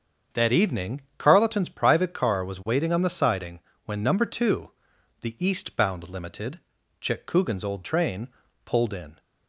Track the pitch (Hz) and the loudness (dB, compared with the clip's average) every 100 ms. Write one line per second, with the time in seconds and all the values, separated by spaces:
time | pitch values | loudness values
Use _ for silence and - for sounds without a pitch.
0 | _ _ _ - 117 127 202 117 92 135 | _ _ _ 0 2 4 2 0 -4 -6
1 | _ _ 147 190 220 208 180 - 123 160 | _ _ 6 6 4 -2 -4 0 2 4
2 | 180 - 123 98 92 92 98 127 165 170 | 0 0 0 0 -2 -6 -2 -2 0 0
3 | 180 - 131 95 87 85 _ _ - 104 | 0 0 0 0 -4 -12 _ _ -8 -2
4 | 113 190 226 - 240 117 - _ _ _ | 0 2 0 0 0 0 -4 _ _ _
5 | _ _ 113 113 180 190 - - 101 90 | _ _ -8 -2 -2 -2 -4 0 0 0
6 | 87 92 87 - 110 170 _ _ _ _ | -8 -8 -8 -6 -8 -8 _ _ _ _
7 | - 117 - 175 170 98 101 98 - 165 | -6 -6 0 0 0 -2 -4 -6 -4 -2
8 | 156 95 123 _ _ _ - 123 117 95 | -2 -4 -8 _ _ _ -2 0 0 -4
9 | 78 78 _ _ | -10 -18 _ _